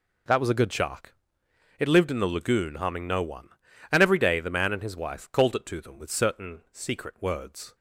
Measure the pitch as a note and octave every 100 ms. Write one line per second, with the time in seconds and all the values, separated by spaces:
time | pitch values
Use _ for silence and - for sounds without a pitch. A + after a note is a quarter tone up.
0 | _ _ - C3 B2 A#2+ A2 - D2+ C2+
1 | - _ _ _ _ _ _ _ C#3+ E3
2 | D#3 B2+ F#2+ E2+ G2 A#2+ E2 D2+ F2+ F2
3 | F2 F#2 E2 C2+ - _ _ - - D#3
4 | F#3 F#3 G#2 E2+ E2 F2+ F#2+ G2+ G#2+ F2+
5 | D#2+ C#2 - - C3 - - D#2+ - C2+
6 | D#2+ - A2 - F#2 E2 _ - - A#2+
7 | - _ F#2+ D#2 C2 - - _